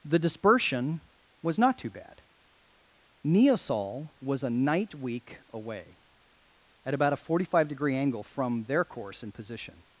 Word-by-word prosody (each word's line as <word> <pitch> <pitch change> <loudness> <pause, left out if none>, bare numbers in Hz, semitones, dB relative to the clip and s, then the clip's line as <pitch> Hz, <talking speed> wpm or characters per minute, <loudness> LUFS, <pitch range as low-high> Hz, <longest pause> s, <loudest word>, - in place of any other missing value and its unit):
The 165 +3 +3
dispersion 165 - +3 0.4
was 165 0 -2
not 255 +3 +5
too - - -8
bad. - - -18 1.0
Neosol 155 - +3
was 135 0 -3
a 135 - -1
night 150 - 0
week 125 -4 -9
away, 110 -1 -12 0.9
at 135 - -4
about 145 0 +3
a - - -2
forty 170 +6 -1
five 165 -2 +3
degree 145 -2 -2
angle 130 -5 -1
from 120 -3 -3
their 145 +10 +1
course 110 - -12
and 105 -4 -12
position. 115 -1 -12
140 Hz, 145 wpm, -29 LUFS, 120-165 Hz, 1.0 s, not